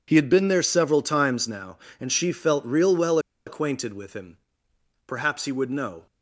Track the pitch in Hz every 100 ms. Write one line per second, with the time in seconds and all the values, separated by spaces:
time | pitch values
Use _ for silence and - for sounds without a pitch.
0 | - 156 135 185 190 185 156 170 156 151
1 | 143 151 139 123 113 101 95 92 - -
2 | 127 - 175 151 160 143 120 143 190 175
3 | 170 160 - _ - - 151 135 120 101
4 | 98 107 90 82 _ _ _ _ _ _
5 | - 123 151 143 143 131 127 139 120 82
6 | - _